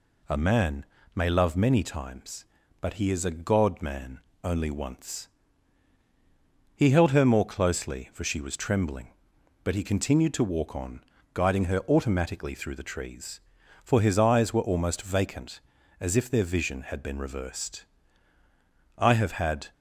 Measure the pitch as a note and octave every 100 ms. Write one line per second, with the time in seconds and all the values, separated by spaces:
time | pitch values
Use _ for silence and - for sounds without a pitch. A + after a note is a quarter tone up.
0 | _ _ - D2 E2+ A#2 E2+ C#2 - _
1 | _ - F2 F2 F2 E2+ A#2 B2 E2 -
2 | C2 C2 - - _ _ _ _ F2 -
3 | G2 F#2+ F#2 D#2+ E2+ G#2+ G#2+ E2 D2+ C#2
4 | C2 C2 _ _ F2+ E2+ D#2 D2 C2+ B1+
5 | - - - _ _ _ _ _ _ _
6 | _ _ _ _ _ _ _ _ C#3+ D3
7 | E3 C#3+ C3 A2 G2 - F2+ F2 - C2
8 | B1+ - E2 D#2+ C#2 - - G2+ E2+ C2+
9 | A#1+ _ _ _ _ _ G2 F#2+ - G2+
10 | - D3+ D#3+ - A2 D#2+ D#2 C#2 B1+ B1
11 | _ _ _ - F#2 G2 F2+ F#2+ - D3+
12 | - F#2 E2 F2 C#2+ C2+ - C2+ C2+ -
13 | B1+ B1 - - _ _ _ - - B2
14 | G#2+ F#2+ A2 A#2+ A2 A2+ A2 F2 E2+ E2
15 | G2 F#2+ G2 - B1+ - _ _ _ _
16 | F2+ A2 - A#2+ F2+ F2+ E2 C2+ - D2
17 | C#2+ C#2 C2+ C2+ B1+ - - - _ _
18 | _ _ _ _ _ _ _ _ _ -
19 | G#2+ A#2 G2+ - E2 D2+ - _